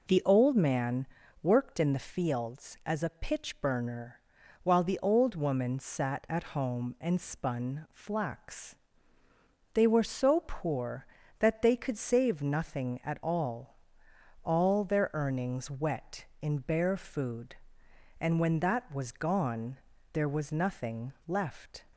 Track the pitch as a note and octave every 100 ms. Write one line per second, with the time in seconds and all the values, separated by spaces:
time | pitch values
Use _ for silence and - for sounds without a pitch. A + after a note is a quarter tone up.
0 | - F#3 - G3+ C4+ B3 D3+ B2+ A#2+ B2+
1 | C3+ - - - D#3+ A#3 - - D3+ C3+
2 | - - E3+ B2+ A#2 B2+ - - - D#3+
3 | D#3+ _ - D4+ - - C#3+ B2 A#2+ A#2+
4 | A#2 - _ _ - - F3+ F3+ F3 G3
5 | G3 A3 B3+ E3 D3 C3 B2 C3+ - -
6 | C#3 C3+ - E3 - D3 B2+ B2 B2 -
7 | E3+ F3+ - - C3+ A#2+ B2 C#3+ D#3+ -
8 | - G#3+ F3 - - - - - _ _
9 | _ _ _ _ _ _ _ - A3+ A#3
10 | - - C4 D#4+ - - - C#3 A#2+ A#2+
11 | - - - - A3 A3 A3+ B3 - G#3+
12 | - B3 B3+ D#3 C#3+ D3 D#3+ C#3+ B2+ B2
13 | - D3 D#3 F3 C3+ A#2 B2 - _ -
14 | - - - - - E3 F#3 G3+ F#3+ G3+
15 | G3+ D#3 C#3 C3 B2 B2+ - C3+ D3+ B2+
16 | - - - - D3+ D3 B2+ D#3+ F3+ F#3+
17 | - - C3 A#2 A#2+ - - - - -
18 | - - E3 E3 E3 D#3+ F3+ A#3+ - C#3
19 | B2 - D#3 G3 C#3 A2+ A2+ C3+ - -
20 | - D#3 D3+ D3 C#3+ D#3 F#3+ - A#2 A2+
21 | B2 - - F#3+ D#3+ - - - -